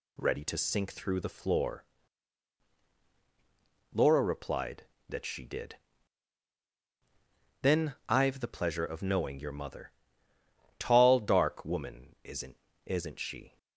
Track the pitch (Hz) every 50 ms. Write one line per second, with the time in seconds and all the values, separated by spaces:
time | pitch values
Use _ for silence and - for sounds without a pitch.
0 | _ _ _ - - 69 65 69 76 - 85 85 - - - 104 101 - - -
1 | - 98 92 95 87 95 - - - 95 90 80 71 60 57 58 _ _ _ _
2 | _ _ _ _ _ _ _ _ _ _ _ _ _ _ _ _ _ _ _ _
3 | _ _ _ _ _ _ _ _ _ _ _ _ _ _ _ _ _ _ - 104
4 | 123 147 160 143 120 92 82 - - - 78 65 65 60 64 - - _ _ _
5 | _ - - 65 - - - - 64 58 67 65 57 55 - - _ _ _ _
6 | _ _ _ _ _ _ _ _ _ _ _ _ _ _ _ _ _ _ _ _
7 | _ _ _ _ _ _ _ _ _ _ _ _ - 135 151 160 160 147 135 _
8 | _ - 113 131 135 135 131 131 127 110 - - 90 85 80 82 82 80 82 82
9 | 95 95 98 95 78 71 69 67 73 71 71 71 71 71 - - - - _ _
10 | _ _ _ _ _ _ _ _ _ _ _ _ _ _ _ _ - - 120 123
11 | 123 127 131 127 110 101 101 92 80 76 - - - 78 87 82 69 64 58 58
12 | 64 71 - _ _ - 69 - - - - _ _ _ _ _ _ - 95 90
13 | 82 80 65 - - - - 58 50 - _ _ _ _ _